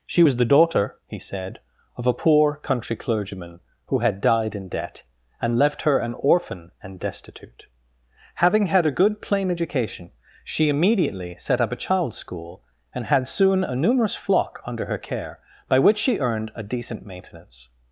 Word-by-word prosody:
She 175 - +4
was 145 -7 +5
the 125 - +3
daughter, 140 -4 +3
he - - -9
said, 95 -1 -5 0.4
of 120 - -5
a 125 - +4
poor 150 0 +3
country 130 -6 -3
clergyman, 100 -8 -5 0.3
who 130 - 0
had 110 -5 0
died 110 -1 +2
in 95 -2 -7
debt, - - -6 0.4
and 120 0 0
left 145 +1 +2
her 150 -4 +3
an 120 0 -4
orphan 120 - 0
and 95 -1 -12
destitute. - - -9 0.7
Having 200 +4 +3
had 180 -1 +3
a 155 - +3
good 210 +8 +1
plain 195 -2 -1
education, 130 - -3 0.3
she 155 -1 +2
immediately 145 - +1
set 125 +6 +1
up 120 - +1
a 125 - -5
child's 180 - -1
school, 85 0 -8 0.3
and - - -5
had 135 -3 +2
soon 190 -1 +3
a 125 - -4
numerous 225 - +2
flock 195 -2 -1
under 120 -2 -5
her - - -3
care, - - -7 0.3
by 130 - +4
which 210 +9 +5
she 240 - +2
earned 110 -4 -2
a 115 - -8
decent 120 0 -5
maintenance. 85 -10 -13
125 Hz, 175 wpm, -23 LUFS, 100-170 Hz, 0.7 s, was